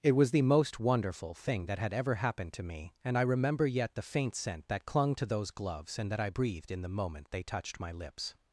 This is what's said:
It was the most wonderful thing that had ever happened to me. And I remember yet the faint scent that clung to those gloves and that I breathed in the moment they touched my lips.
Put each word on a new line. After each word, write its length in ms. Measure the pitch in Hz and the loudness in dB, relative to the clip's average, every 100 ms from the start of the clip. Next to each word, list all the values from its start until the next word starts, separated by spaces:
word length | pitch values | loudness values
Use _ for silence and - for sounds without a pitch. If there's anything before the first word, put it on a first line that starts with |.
It 120 | 151 | 6
was 160 | 131 131 | 8 8
the 100 | 151 | 6
most 380 | 131 147 147 - | 6 6 4 0
wonderful 560 | 117 123 98 - 82 | 2 2 0 -6 -10
thing 320 | 85 - 110 85 | -6 -4 -2 -2
that 100 | 95 | -2
had 160 | 107 | -2
ever 220 | 107 135 | -2 -2
happened 380 | 107 123 - 85 | 0 -2 -2 -8
to 100 | - | -8
me. 280 | 87 80 82 _ | -8 -8 -12 _
And 160 | 127 123 | -2 2
I 20 | |
remember 460 | 127 127 131 147 147 | 2 2 2 2 2
yet 260 | 127 117 | 2 -2
the 80 | - | -6
faint 340 | - 151 131 | -4 -2 -2
scent 320 | - - 82 - | -2 -6 -6 -6
that 200 | 101 - | -6 0
clung 260 | 151 143 | 2 2
to 140 | 135 107 | 0 -2
those 240 | 110 101 | -2 -4
gloves 480 | - 98 80 80 - | -6 -6 -6 -8 -6
and 120 | 104 | -4
that 80 | 107 | -2
I 120 | 104 | -2
breathed 420 | 92 123 85 - | 0 -2 -2 -8
in 120 | 92 | -8
the 60 | 90 | -4
moment 420 | 98 92 76 76 | -4 -4 -6 -8
they 120 | 95 | -8
touched 380 | - 101 - - | -6 -8 -8 -10
my 100 | 85 | -8
lips. 440 | 85 78 - - - _ | -8 -10 -10 -12 -12 _